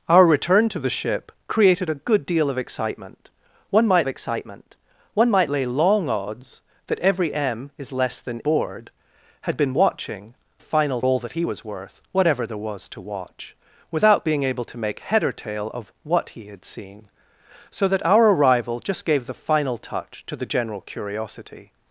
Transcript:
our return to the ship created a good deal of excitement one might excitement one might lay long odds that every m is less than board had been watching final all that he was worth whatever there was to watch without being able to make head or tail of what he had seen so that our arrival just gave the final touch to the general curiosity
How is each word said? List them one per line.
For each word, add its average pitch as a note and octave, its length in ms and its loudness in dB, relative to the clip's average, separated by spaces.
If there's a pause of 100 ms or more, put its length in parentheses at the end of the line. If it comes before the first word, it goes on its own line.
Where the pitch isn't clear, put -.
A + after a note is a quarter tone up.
our F3+ 160 10
return F3+ 440 4
to F3 100 -6
the B2+ 100 -2
ship - 420 -4 (160)
created F#3 420 2
a D#3 60 -2
good G3+ 300 0
deal D#3+ 240 2
of C3 80 -2
excitement A2 720 -6 (400)
one A3+ 180 4
might F3+ 200 4
excitement A#2 680 -6 (380)
one A#3+ 180 4
might F3+ 200 2
lay C#3 180 0
long E3 420 2
odds A2 520 -6 (260)
that - 140 -2
every F#3 340 0
m C3+ 420 -2
is C3 160 -10
less B2+ 280 -2
than A#2+ 200 -6
board A2+ 500 -2 (520)
had C3+ 160 -4
been C3+ 160 0
watching A#2 600 -2 (240)
final C#3+ 460 -2
all C3 160 2
that A2+ 140 -8
he E3+ 100 -2
was A#2 240 -4
worth G2 460 -10
whatever D#3 340 2
there G#2+ 120 -8
was G#2 300 -8
to - 140 -14
watch F#2+ 540 -10 (360)
without G3 320 4
being D3+ 200 0
able B2 220 -2
to - 120 -14
make G#2+ 220 -4
head - 240 0
or C#3+ 80 0
tail G#2+ 420 -6
of A#2 180 -10 (120)
what D#3 260 0
he G#2+ 180 -14
had G2+ 160 -16
seen G#2 460 -14 (640)
so - 160 0
that F#3 180 0
our G#3+ 280 6
arrival B2 460 4
just - 240 -6
gave C#3+ 220 0
the B2 80 -8
final C#3+ 440 0
touch - 500 -8
to - 80 -8
the B2+ 100 -6
general A2+ 360 -4
curiosity G#2 880 -8 (200)